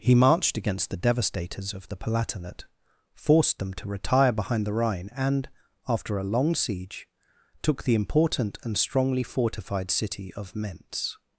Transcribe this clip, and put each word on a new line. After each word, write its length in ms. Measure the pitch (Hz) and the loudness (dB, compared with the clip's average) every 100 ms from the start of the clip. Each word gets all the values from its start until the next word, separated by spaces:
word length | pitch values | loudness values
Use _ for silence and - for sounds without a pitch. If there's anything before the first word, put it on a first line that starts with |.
He 120 | 120 | 6
marched 420 | 123 127 170 - 107 | 6 8 4 2 -2
against 320 | 101 95 - | -2 -4 -4
the 140 | 90 | 0
devastators 720 | 120 120 - 95 87 - 98 | 0 2 -2 -4 -6 -6 -8
of 120 | 95 - | -10 -12
the 100 | 95 | -8
Palatinate, 640 | 113 113 117 98 87 - - _ _ _ _ | -2 -2 -2 -6 -10 -14 -20 _ _ _ _
forced 480 | - - 160 - - | -6 4 4 4 -2
them 140 | 98 | -6
to 160 | 92 101 | -6 -6
retire 420 | 101 - 131 135 | -4 2 4 4
behind 340 | 110 98 113 | 2 -2 0
the 60 | 104 | 0
Rhine, 380 | 107 117 92 95 | 0 0 -2 -6
and, 360 | 135 135 139 131 _ _ _ - | -4 0 0 -4 _ _ _ -4
after 280 | 117 - 101 | -2 0 -2
a 60 | |
long 320 | 95 113 151 | 0 2 2
siege, 540 | 170 - 92 92 - - _ _ _ _ _ | 0 -2 -4 -8 -14 -18 _ _ _ _ _
took 220 | - 143 | -2 0
the 120 | - | 2
important 640 | 113 101 151 160 - 143 - | 2 4 2 2 2 -2 -4
and 140 | 117 104 | -4 -2
strongly 460 | - 135 131 131 | 0 0 2 0
fortified 680 | 123 - 117 - - 98 95 | -2 0 0 -2 -4 -4 -2
city 420 | - 107 - 95 | -2 -4 -6 -10
of 200 | - 101 | -10 -8
Mentz. 600 | 110 104 82 _ - - - _ | -6 -6 -8 _ -8 -8 -10 _